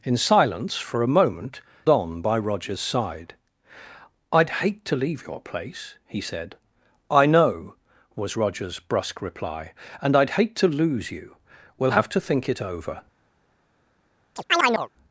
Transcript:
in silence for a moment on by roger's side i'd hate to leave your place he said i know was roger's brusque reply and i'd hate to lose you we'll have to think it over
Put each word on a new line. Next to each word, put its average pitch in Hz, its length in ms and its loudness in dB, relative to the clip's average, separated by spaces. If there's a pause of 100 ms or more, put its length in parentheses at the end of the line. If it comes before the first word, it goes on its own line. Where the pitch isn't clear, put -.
in 123 140 2
silence 117 600 2
for - 260 -2
a 131 140 4
moment 120 440 0 (280)
on 85 340 2
by 110 160 2
roger's 104 420 -4
side 87 540 -4 (1000)
i'd 160 160 6 (160)
hate 202 200 -2
to - 100 -2
leave 135 320 -4
your 82 120 -10
place - 540 -12 (140)
he 107 140 -6
said 85 340 -10 (560)
i 143 160 6
know 127 480 4 (400)
was 104 240 -4
roger's 101 420 -2
brusque - 420 -4
reply 82 520 -8 (260)
and 139 160 2
i'd 139 240 4
hate 220 240 0
to 185 40 4
lose 147 440 -2
you - 240 -14 (420)
we'll 131 140 0
have 107 240 4
to 190 60 0
think 139 260 -2
it 123 140 -4
over 87 400 -8 (2000)